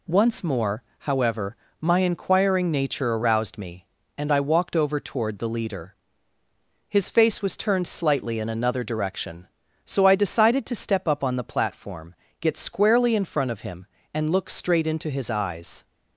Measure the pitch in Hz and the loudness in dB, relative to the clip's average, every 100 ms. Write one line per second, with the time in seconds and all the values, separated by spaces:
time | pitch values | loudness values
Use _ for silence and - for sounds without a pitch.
0 | - 175 233 - 170 127 107 107 _ _ | 2 2 2 0 -2 0 0 -2 _ _
1 | - 135 120 110 101 - _ _ 160 180 | -2 0 0 0 -6 -8 _ _ 0 2
2 | 185 170 - 190 196 185 180 147 135 - | 2 -2 2 2 4 0 0 0 -2 -2
3 | 127 113 117 110 110 - 92 90 _ _ | -2 0 2 2 0 -8 -10 -12 _ _
4 | _ - 147 147 143 165 175 165 151 147 | _ -8 0 0 2 0 2 -2 0 -2
5 | - 135 110 101 113 117 110 92 90 _ | -4 -4 -4 -2 -4 -2 -4 -6 -12 _
6 | _ _ _ _ _ _ _ _ _ 202 | _ _ _ _ _ _ _ _ _ -2
7 | - - 226 - 196 - - 190 175 - | 2 2 4 2 -6 -4 0 0 -2 -2
8 | 160 143 113 113 110 113 123 123 117 110 | 0 0 0 -4 -2 0 0 0 -4 -2
9 | 98 - 95 85 90 _ _ _ - - | -4 -4 -10 -10 -16 _ _ _ -4 2
10 | 190 196 202 - 220 254 - 233 - 190 | 4 4 2 4 4 2 -2 -8 -2 0
11 | - 147 135 127 117 135 110 - 107 87 | 0 0 0 -2 -2 -2 -2 -4 -10 -10
12 | 82 - _ _ 160 - - - 208 240 | -12 -18 _ _ -2 -2 -10 2 4 4
13 | 240 220 190 151 131 110 110 87 95 _ | 4 2 0 -2 -2 -2 -6 -8 -12 _
14 | _ 156 156 185 180 - - 170 156 156 | _ -2 0 0 -2 -8 0 2 2 -2
15 | 156 135 120 110 95 85 85 - _ _ | -2 -4 -2 -2 -2 -4 -12 -20 _ _
16 | _ | _